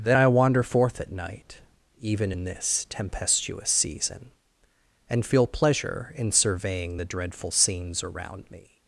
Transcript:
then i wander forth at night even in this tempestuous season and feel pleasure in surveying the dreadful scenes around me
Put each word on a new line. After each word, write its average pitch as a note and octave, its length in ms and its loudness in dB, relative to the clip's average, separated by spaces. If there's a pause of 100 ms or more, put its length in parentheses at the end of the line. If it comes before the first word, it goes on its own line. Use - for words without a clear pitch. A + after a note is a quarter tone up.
then A#2+ 140 6
i C3 120 8
wander B2+ 360 6
forth B2 380 2
at - 100 -8
night F#2 480 -10 (400)
even G#2+ 320 -2
in F2+ 160 -4
this - 460 -4
tempestuous - 800 -4
season - 640 -2 (760)
and A#2+ 160 0
feel B2+ 220 4
pleasure - 720 0
in A2 160 -2
surveying F2+ 680 0
the F2 80 -4
dreadful F2+ 480 -6
scenes F2 500 0
around F2+ 480 -12
me - 380 -20